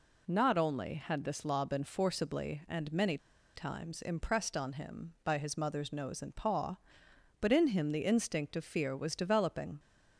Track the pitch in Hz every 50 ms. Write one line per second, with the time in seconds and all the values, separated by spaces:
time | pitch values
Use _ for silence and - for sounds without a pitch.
0 | _ _ _ _ _ - 170 202 247 269 214 170 160 156 143 123 92 - - 156
1 | - - 165 143 - - 143 - - 151 139 139 139 139 143 139 143 - - -
2 | 190 185 - - 160 143 147 139 139 143 151 147 156 - 165 165 151 147 156 175
3 | 208 196 147 - _ _ _ _ _ _ _ - - 139 - - - 165 160 -
4 | - - 170 160 - - 220 226 - - - 151 135 131 135 147 180 - - -
5 | - 165 - _ _ 160 151 143 147 151 - - 156 151 147 147 147 - - 147
6 | 139 127 - - 143 139 - - - 220 196 156 - - 185 - _ - - -
7 | - - - - - _ _ _ - 208 254 320 349 277 202 185 147 147 151 151
8 | - 185 226 233 - - - 156 147 - - 165 - - - 170 147 131 135 139
9 | 139 160 - - 180 180 214 220 196 160 - - 147 151 147 147 - _ _ _
10 | _ - _